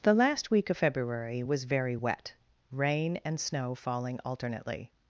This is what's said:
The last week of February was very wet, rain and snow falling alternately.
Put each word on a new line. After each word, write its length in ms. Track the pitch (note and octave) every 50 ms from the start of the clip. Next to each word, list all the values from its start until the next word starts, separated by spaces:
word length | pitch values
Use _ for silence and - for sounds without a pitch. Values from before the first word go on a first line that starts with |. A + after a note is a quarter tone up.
| -
The 120 | G#3 G#3+
last 340 | A3 B3 C#4 D4 - - -
week 220 | A3 G#3 F#3+ -
of 60 | F3
February 680 | - F3 D3+ C3 C3+ B2 A#2+ A#2+ A#2 A#2 A#2 A#2+ B2
was 220 | B2 B2+ D3 C3+ B2+
very 320 | B2 C#3 C3 B2+ B2+ B2
wet, 400 | A2+ A#2 A#2+ - - _ - - _ _ _ _ _ _ _
rain 480 | C3 C3+ C#3 C#3+ D3 D3+ D#3+ E3 F3 - _
and 160 | D#3+ D#3+ D#3
snow 340 | - - - C#3 B2+ B2 B2+
falling 460 | - - C3 B2 B2 B2 B2+ B2+ - -
alternately. 640 | B2+ C3 - - A#2+ A2+ - - - - - A2 - _ _ _